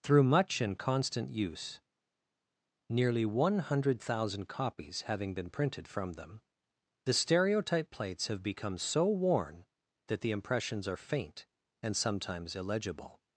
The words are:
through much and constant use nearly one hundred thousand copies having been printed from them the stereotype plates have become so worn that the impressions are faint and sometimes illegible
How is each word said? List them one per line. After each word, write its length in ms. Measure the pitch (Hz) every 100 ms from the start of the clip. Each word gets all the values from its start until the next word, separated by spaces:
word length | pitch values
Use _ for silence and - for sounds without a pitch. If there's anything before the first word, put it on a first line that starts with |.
through 200 | - 143
much 380 | 131 156 - -
and 180 | 113 92
constant 500 | - 135 131 120 127
use 500 | 113 95 78 - - _ _ _ _ _ _ _ _ _ _ _
nearly 380 | 120 123 117
one 340 | 110 110 170 208
hundred 400 | 147 143 139 123
thousand 480 | - 113 110 101 95
copies 560 | - 127 - 73 80
having 300 | - 104 98
been 160 | 95 90
printed 400 | - 143 - -
from 240 | - 92
them 280 | 85 78 107 _ _ _ _ _ _
the 100 | -
stereotype 760 | 127 - 170 190 208 - 170 151
plates 380 | - 101 87 -
have 160 | 101
become 340 | 98 95 107 92
so 300 | - 151 185
worn 580 | 196 185 143 76 85 - _ _ _ -
that 140 | 107
the 100 | 117
impressions 560 | 101 - 123 - 110 98
are 100 | 90
faint 500 | - 147 82 - - _ _ _
and 160 | 110 101
sometimes 580 | 117 101 - 87 85
illegible 680 | 95 92 107 104 80 - - _